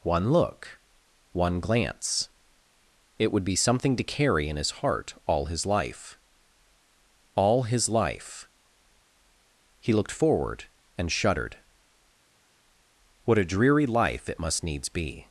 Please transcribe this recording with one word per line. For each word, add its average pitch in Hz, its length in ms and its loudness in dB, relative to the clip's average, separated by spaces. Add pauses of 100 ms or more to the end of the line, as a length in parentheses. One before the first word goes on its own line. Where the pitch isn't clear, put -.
One 85 280 2
look, - 480 0 (520)
one 87 280 2
glance; - 680 -2 (880)
it 110 120 2
would 101 120 0
be 92 120 -2
something 127 420 2
to - 180 -6
carry 87 340 2
in 76 60 -4
his 73 160 -2 (100)
heart 104 320 -4 (140)
all 76 180 0
his 80 180 -6
life. 95 540 -4 (1160)
All 110 280 4
his 117 240 0
life! 95 640 -2 (1300)
He - 140 0
looked 107 260 0
forward 78 440 0 (340)
and 87 140 -2
shuddered. 76 460 -2 (1700)
What 113 140 4
a 98 80 2
dreary 131 400 4
life 110 420 0
it - 140 -6
must 82 240 -4
needs 73 260 -6
be! 80 300 -6 (100)